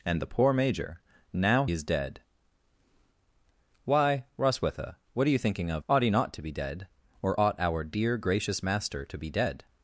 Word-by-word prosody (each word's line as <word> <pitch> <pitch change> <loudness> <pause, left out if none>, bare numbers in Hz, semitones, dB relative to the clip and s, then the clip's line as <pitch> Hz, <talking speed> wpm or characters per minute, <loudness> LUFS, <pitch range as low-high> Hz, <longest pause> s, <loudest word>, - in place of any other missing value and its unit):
And 85 -2 -1
the - - -3
poor 135 +3 +4
major! 130 - -1 0.3
Now 110 +10 +4
is 85 -2 -2
dead!" - - -3 1.6
"Why, 140 -1 +3
Roswitha, 135 -3 -1 0.2
what 130 +3 +2
are - - +5
you 135 - +4
thinking 100 -8 -2
of? 80 -2 -4
Ought 140 -2 +5
he 115 - +4
not 105 - +2
to - - -10
be 80 0 -7
dead? 75 +7 -7 0.3
Or 95 +2 0
ought 105 -3 +3
our 80 -3 0
dear 110 +9 -1
gracious 100 -1 0
master 95 -8 -2
to - - -11
be 80 - -8
dead?" - - -1
100 Hz, 175 wpm, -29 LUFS, 85-125 Hz, 1.6 s, are